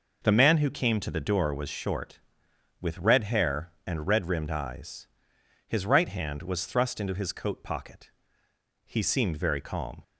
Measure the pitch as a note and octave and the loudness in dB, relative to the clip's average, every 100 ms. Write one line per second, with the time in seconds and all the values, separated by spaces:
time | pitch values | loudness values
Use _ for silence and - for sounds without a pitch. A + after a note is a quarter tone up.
0 | _ _ A2 G#2+ C#3 E3 D3 C#3+ B2 A2 | _ _ 4 6 6 6 2 0 0 2
1 | F2 D#2+ D2 G2+ D#2 C#2+ D2 - G#2 D2 | 0 -4 0 2 2 0 -6 -4 -4 -4
2 | - - _ _ _ _ _ _ E2+ F2 | -6 -16 _ _ _ _ _ _ -6 0
3 | F#2 B2+ G#2 A2+ D#2+ C#2+ E2+ _ - E2 | 4 4 4 0 2 0 -6 _ -6 -4
4 | D#2 G#2+ E2+ E2+ D#2 D#2 C2+ B1+ D#2+ - | 2 0 2 -2 -2 -4 -6 -10 -14 -16
5 | - _ _ _ _ _ _ G#2 G2 C#3+ | -18 _ _ _ _ _ _ -4 2 2
6 | F3 F#2+ D#2 D2 F2 F2+ - A#2+ B2+ - | 2 -4 -4 -4 -4 -4 0 0 0 -2
7 | G2+ F#2 F#2+ - G#2 - - D2+ - - | -4 -2 -4 -4 -6 -6 -6 -8 -8 -20
8 | - _ _ _ _ _ _ _ _ A2+ | -20 _ _ _ _ _ _ _ _ -2
9 | F#2+ C3+ G#2 D2+ E2 D2 - F2+ B1 - | 0 0 0 0 0 -2 -4 -6 -6 -10
10 | - | -18